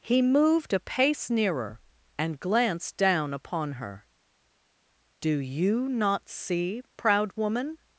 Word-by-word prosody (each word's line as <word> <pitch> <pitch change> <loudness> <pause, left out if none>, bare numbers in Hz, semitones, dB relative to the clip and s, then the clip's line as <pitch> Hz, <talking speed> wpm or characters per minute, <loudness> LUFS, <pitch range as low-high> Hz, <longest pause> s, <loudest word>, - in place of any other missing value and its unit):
He 250 +2 +3
moved 305 +2 +4
a 190 - +3
pace 265 +10 +1
nearer 160 - -1 0.4
and 155 -1 -3
glanced 195 - 0
down 175 -7 +2
upon 150 +1 -5
her. 105 -6 -11 1.1
"Do 155 -2 0
you 185 - 0
not 205 -5 0
see, 180 +6 -3
proud 205 -2 +2
woman? 240 +9 -2
195 Hz, 120 wpm, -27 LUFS, 155-240 Hz, 1.1 s, moved